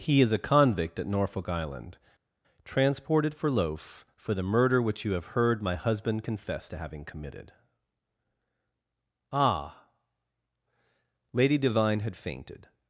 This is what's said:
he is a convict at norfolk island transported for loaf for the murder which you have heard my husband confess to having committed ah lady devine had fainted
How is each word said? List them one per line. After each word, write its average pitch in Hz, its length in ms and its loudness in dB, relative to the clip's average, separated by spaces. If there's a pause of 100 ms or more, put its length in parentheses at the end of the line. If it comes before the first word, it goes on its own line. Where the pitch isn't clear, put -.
he 143 180 4
is 120 120 6
a 107 80 2
convict 120 580 2
at 82 80 -6
norfolk 98 420 -2
island 80 520 -6 (640)
transported 147 720 0
for - 160 -2
loaf 85 560 -2 (100)
for - 200 -4
the 92 80 -2
murder 123 360 4
which 113 240 -2
you 101 100 0
have 87 200 -4
heard 117 300 0
my 90 120 -2
husband 110 480 -2
confess 101 480 -8
to 82 100 -10
having 78 300 -10
committed - 480 -14 (1800)
ah 104 540 -2 (1500)
lady 139 240 4
devine 110 440 2
had 104 140 -6
fainted - 540 -12 (200)